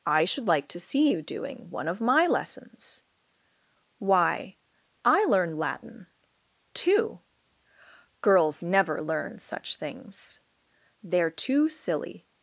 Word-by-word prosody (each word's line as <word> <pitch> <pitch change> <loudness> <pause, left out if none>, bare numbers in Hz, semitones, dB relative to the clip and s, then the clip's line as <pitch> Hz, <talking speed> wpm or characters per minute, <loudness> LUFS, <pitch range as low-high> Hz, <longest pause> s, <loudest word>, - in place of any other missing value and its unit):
"I 155 +2 +4
should 230 +6 -2
like 155 -5 +2
to 175 - -7
see 280 +11 +3
you 160 - -2
doing 245 - -8
one 165 - -6
of 180 +6 -3
my 255 +8 +5
lessons! - - -4 1.0
Why, 190 -2 +2 0.5
I 415 +1 +5
learn 175 - +1
Latin 160 - -5 0.7
too! 420 +5 +2 1.0
Girls 175 -7 +4
never 175 -3 +2
learn 155 0 -4
such - - -3
things. - - -5 0.6
They're 175 -3 +1
too 275 - +2
silly." 310 0 -3
190 Hz, 115 wpm, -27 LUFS, 165-275 Hz, 1.0 s, my